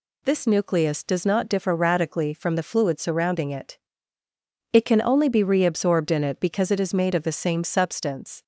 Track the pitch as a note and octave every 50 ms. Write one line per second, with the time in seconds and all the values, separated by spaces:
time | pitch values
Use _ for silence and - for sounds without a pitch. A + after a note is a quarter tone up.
0 | _ _ _ _ _ B3+ D4+ - - A#3 G#3 G3+ G3+ - - F3 D#3+ D3+ D3+ -
1 | - - F#3+ F3+ - G3+ G3+ A3+ - - - F#3+ - F#3+ E3+ E3 E3+ E3+ F3 F3+
2 | E3+ D3+ - E3+ D#3 D3 D3+ _ - F3+ E3 E3 D#3 - - A3+ A3+ F3+ D#3 -
3 | - F3+ D#3+ E3 E3+ F3+ F3+ E3+ D3 C#3+ C#3 C3+ - - - _ _ _ _ _
4 | _ _ _ _ _ _ _ _ _ _ _ _ _ _ - A#3 A3 - A#3 G#3+
5 | - A#3 C4 C#4+ D4+ C#4 A#3 A3 G3+ F#3 G3 F#3+ F#3 F3 D#3+ - - F3 E3+ E3
6 | D#3 - E3 D3+ D3 C#3+ C#3 _ - E3+ - - F#3+ F3 G#3 F#3+ G3 F3 - F#3+
7 | F#3 F#3 F3+ E3 D#3 E3 D3+ - - F3+ E3+ E3 E3+ - - G3 F#3 F3+ - -
8 | - D3 C3+ C3+ - - - - _